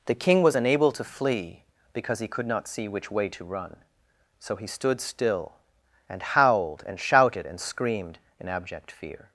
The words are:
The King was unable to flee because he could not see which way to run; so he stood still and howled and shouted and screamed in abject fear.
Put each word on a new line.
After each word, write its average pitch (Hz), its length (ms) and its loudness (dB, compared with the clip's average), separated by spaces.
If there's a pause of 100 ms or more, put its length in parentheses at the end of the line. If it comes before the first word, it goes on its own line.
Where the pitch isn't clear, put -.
The 120 80 0
King 185 260 4
was 151 160 6
unable 139 360 4
to - 120 -8
flee 107 600 -6 (280)
because 113 280 -4
he 110 80 -4
could 120 180 -6
not 113 220 -4
see 110 200 -8
which 101 240 -8
way 101 160 0
to - 160 -12
run; 90 320 -8 (600)
so - 180 -6
he 104 100 -12
stood 131 360 -2
still 98 540 -2 (520)
and 98 140 -10
howled 101 640 4
and 98 140 -10
shouted 127 480 4
and 82 120 -10
screamed 104 600 -4 (200)
in 92 120 -10
abject 90 420 -8
fear. - 320 -14 (120)